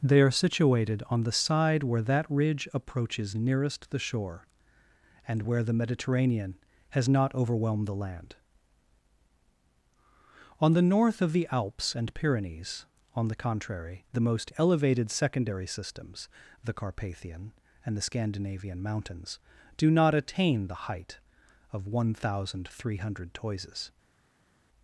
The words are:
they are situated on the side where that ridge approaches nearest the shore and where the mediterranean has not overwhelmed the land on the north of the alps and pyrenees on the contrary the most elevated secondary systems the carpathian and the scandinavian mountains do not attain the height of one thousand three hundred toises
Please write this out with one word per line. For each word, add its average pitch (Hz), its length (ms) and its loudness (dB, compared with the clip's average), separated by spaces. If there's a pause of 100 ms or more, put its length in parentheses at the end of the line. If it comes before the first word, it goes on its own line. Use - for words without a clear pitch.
they 139 180 8
are 139 100 6
situated 117 800 2
on 117 120 2
the 113 80 -2
side 156 520 2
where 120 180 0
that 135 260 2
ridge 147 460 0
approaches 117 640 -4
nearest 131 560 0
the 139 80 -4
shore 95 480 -6 (800)
and 113 160 -2
where 120 200 0
the 113 120 0
mediterranean 117 840 0 (340)
has 127 180 0
not 135 260 4
overwhelmed 110 520 0
the 101 100 -4
land 92 400 -8 (2250)
on 156 100 6
the 175 100 6
north 208 380 4
of 165 140 2
the 170 180 2
alps 113 420 -2
and 113 200 -2
pyrenees 92 720 -2 (280)
on 117 140 0
the 110 80 -2
contrary 95 760 -6
the 123 80 2
most 117 340 0
elevated 143 540 4
secondary 107 560 -2
systems - 640 -12 (340)
the 113 100 -4
carpathian 90 760 -8 (320)
and 107 140 -2
the 101 40 -2
scandinavian 98 800 -4
mountains 101 560 -6 (380)
do 156 140 4
not 160 240 6
attain 143 540 0
the - 180 -10
height 87 340 -10 (520)
of 98 160 -8
one 113 260 0
thousand 98 560 -4
three 107 280 -6
hundred 92 360 -6
toises - 580 -8 (920)